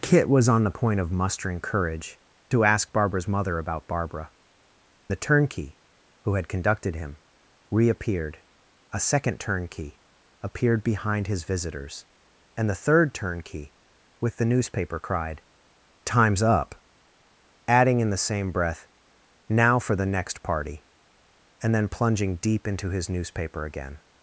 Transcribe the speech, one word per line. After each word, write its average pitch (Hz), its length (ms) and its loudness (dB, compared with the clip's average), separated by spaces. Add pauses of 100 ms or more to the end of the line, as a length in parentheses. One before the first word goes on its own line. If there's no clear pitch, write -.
Kit - 260 4
was 127 220 6
on 113 140 4
the 101 80 2
point 104 320 0
of 85 100 -2
mustering 92 500 -2
courage 82 580 -4 (300)
to 117 160 4
ask 104 260 4
Barbara's 98 360 0
mother 98 320 -2
about 80 280 -6
Barbara, 78 440 -6 (760)
the 98 80 -2
turnkey 139 640 0 (440)
who 98 120 0
had 92 140 -2
conducted 95 460 0
him, 76 220 -10 (540)
reappeared, 104 680 0 (540)
a - 60 -6
second - 400 -2
turnkey 87 600 -6 (440)
appeared 117 400 0
behind 104 440 -2
his 92 180 -4
visitors, 78 600 -6 (520)
and 110 120 0
the 98 60 -2
third 156 400 2
turnkey 85 580 -8 (480)
with 117 160 -2
the 117 80 0
newspaper 113 540 0
cried 80 420 -6 (640)
'Time's 107 380 4
up!' 107 400 2 (840)
adding 123 320 6
in 113 80 2
the 98 80 0
same 98 340 -2
breath 85 380 -4 (600)
'Now 117 300 4
for 110 160 0
the 95 120 0
next 98 360 -4
party!' 76 440 -6 (760)
and 113 100 2
then 107 140 2
plunging 104 480 0
deep 110 320 -2
into 95 220 -4
his 90 200 -4
newspaper 85 560 -6
again. 71 360 -12 (220)